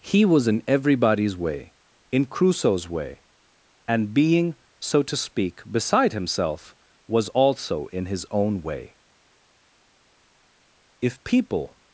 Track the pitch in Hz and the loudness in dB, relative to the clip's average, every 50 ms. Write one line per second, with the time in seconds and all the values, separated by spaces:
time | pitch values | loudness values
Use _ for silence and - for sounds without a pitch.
0 | - - - 202 220 190 165 147 120 113 107 113 - - 135 143 135 143 143 123 | -4 2 4 4 6 6 6 4 4 4 0 0 2 0 0 2 4 2 2 4
1 | 120 110 107 101 104 104 95 87 85 80 73 69 62 - _ _ _ _ _ _ | 4 2 2 2 0 -2 -2 -2 -4 -4 -4 -6 -10 -16 _ _ _ _ _ _
2 | _ _ - 131 139 131 - - 185 185 175 - - 123 98 90 82 87 85 80 | _ _ -2 -2 -2 -2 0 2 2 2 2 2 0 0 0 0 -4 -6 -8 -8
3 | 73 65 67 _ _ _ _ _ _ _ _ _ _ _ _ _ _ - 117 113 | -8 -8 -12 _ _ _ _ _ _ _ _ _ _ _ _ _ _ -2 -2 -2
4 | 110 104 107 139 151 160 165 170 170 170 156 _ _ _ _ _ - - - 147 | -2 0 2 2 4 4 4 2 2 -2 -4 _ _ _ _ _ -8 0 0 0
5 | 139 - 147 - - - _ 117 98 87 - - - - 104 117 - - - 240 | 0 0 -6 -8 -8 -6 _ -2 -2 -2 -4 -10 -16 -4 -4 -4 -2 2 2 2
6 | 269 202 113 104 92 85 - - 90 78 76 - - - _ _ _ _ _ _ | 2 0 -2 -4 -6 -4 -4 -2 -2 -2 -4 -8 -12 -20 _ _ _ _ _ _
7 | _ - 110 117 107 98 - 123 135 139 131 - - - 90 76 73 - - 92 | _ 0 0 0 0 0 0 2 2 2 2 -2 -4 -6 -4 -6 -6 -6 -6 -8
8 | 92 90 101 90 - - - 104 101 107 104 92 76 80 73 64 62 62 _ _ | -6 -4 -6 -8 -6 -4 -2 -2 0 0 -2 -4 -4 -6 -8 -8 -10 -14 _ _
9 | _ _ _ _ _ _ _ _ _ _ _ _ _ _ _ _ _ _ _ _ | _ _ _ _ _ _ _ _ _ _ _ _ _ _ _ _ _ _ _ _
10 | _ _ _ _ _ _ _ _ _ _ _ _ _ _ _ _ _ _ _ _ | _ _ _ _ _ _ _ _ _ _ _ _ _ _ _ _ _ _ _ _
11 | - 123 - - _ - - 254 - _ 104 85 69 - _ _ _ _ | -4 -4 -4 -6 _ 0 0 0 0 _ -4 -4 -4 -6 _ _ _ _